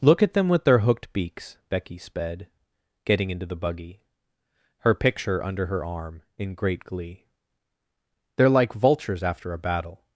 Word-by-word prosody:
"Look 160 +9 +8
at 210 - +3
them 195 -3 +3
with 175 -2 +3
their 130 -4 +8
hooked 115 +2 0
beaks," 90 -4 -7
Becky 90 -1 -5
sped, 85 +1 -8 0.6
getting 100 -2 +2
into 90 0 -6
the 90 +1 -8
buggy, 85 +3 -7 0.8
her - - +4
picture 95 -2 0
under 95 0 -4
her 95 -2 -4
arm, 80 -1 -9
in 95 -2 -7
great 90 -1 -2
glee. 90 0 -11 1.1
"They're 130 +1 +7
like 125 -3 +4
vultures 120 - +2
after 90 -1 -4
a 85 - -8
battle." 85 +1 -5
95 Hz, 160 wpm, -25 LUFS, 85-110 Hz, 1.1 s, Look